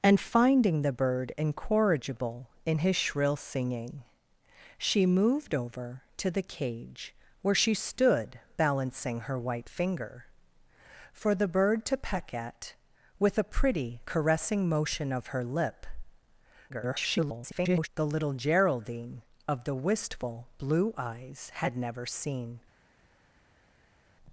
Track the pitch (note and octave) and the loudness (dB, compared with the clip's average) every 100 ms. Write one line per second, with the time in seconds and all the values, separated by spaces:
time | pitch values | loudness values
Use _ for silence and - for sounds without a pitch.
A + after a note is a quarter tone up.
0 | G3+ G3+ - A#3 B3+ C4+ G#3+ D#3 C#3+ B2 | 8 6 4 4 6 6 6 4 0 2
1 | C3 B2+ B2 - D#3 - - G#3+ G#3+ D3+ | 2 2 -2 -2 -2 -2 0 2 4 2
2 | - A#2 A#2 A#2+ B2+ _ - D#3+ F3+ F3+ | -2 -4 -6 -6 -14 _ -2 2 2 2
3 | - C#3+ C#3+ D3 - C3+ B2 A#2+ A#2+ C#3 | -2 2 2 0 -4 -2 -2 -2 -6 -12
4 | - _ _ _ _ - - - - G#3+ | -18 _ _ _ _ -20 -20 -6 0 4
5 | F#3 F3+ A3 C#4+ - C#3 A#2+ B2 A#2+ B2+ | 6 6 4 2 -2 -4 -4 -8 -10 -12
6 | _ - F#3+ F3 - - B2+ A#2 B2+ B2+ | _ -4 -2 -2 -4 -4 -4 -4 -10 -14
7 | - - - _ F#3+ G3 - G#3+ - - | -16 -18 -20 _ 0 2 2 0 -4 2
8 | B3+ C#3 G#2+ - _ - D3+ C#3 C3 - | 4 4 0 -12 _ 0 2 2 -2 -4
9 | C3+ A#2 A#2 C3 A#2+ A#2+ - - F3+ F3 | -6 -6 -4 -4 -2 -4 -6 -4 -2 -2
10 | A2 B2 - - _ _ _ _ - - | -6 -12 -20 -20 _ _ _ _ -20 -20
11 | - - G#3+ F#3+ G3+ F3+ G3 A3 - C4+ | -20 -2 0 2 2 4 4 2 0 -2
12 | - F#3 - A#2+ A#2 - - - _ _ | 0 -4 -4 -6 -6 -10 -16 -16 _ _
13 | _ _ G3+ G#3+ - - C4+ F#3 A#2+ A#2+ | _ _ 2 2 0 4 4 4 -4 -8
14 | - E3+ D3+ D#3+ - G#3 F3+ D#3 D#3 - | -4 0 2 2 0 0 2 2 0 -2
15 | C#3+ C3 - C3 A#2+ D3 C3 - - - | -2 -4 -4 -4 -2 -2 -2 -4 -8 -8
16 | - - _ _ _ - - A#2 A#2+ - | -8 -16 _ _ _ -20 -10 -6 -4 -4
17 | - - D3 A#2 - - F3+ F3+ D#3 - | -2 0 -2 -4 -8 -4 0 0 0 -2
18 | D3+ D3+ D3 C3 C3+ F3 F#3+ B2+ A2 A#2 | -2 0 -2 -2 2 4 4 2 -4 -10
19 | A#2+ B2+ _ _ - C#3 D3 C3 D3+ A3 | -10 -14 _ _ -4 -4 -4 -2 0 -2
20 | - - B2 A#2 B2 - C#3 D#3+ G#3+ F#3 | -2 -6 -6 -6 -14 -8 0 2 2 -2
21 | A#2+ A#2 C3 C#3 - - D3 A#2+ A#2+ A#2+ | -8 -8 -14 -14 -14 -4 -4 -2 -4 -4
22 | B2 - D3 C3 A#2+ A#2+ _ _ _ _ | -8 -6 -4 -4 -6 -12 _ _ _ _
23 | _ _ _ _ _ _ _ _ _ _ | _ _ _ _ _ _ _ _ _ _
24 | _ _ - | _ _ -20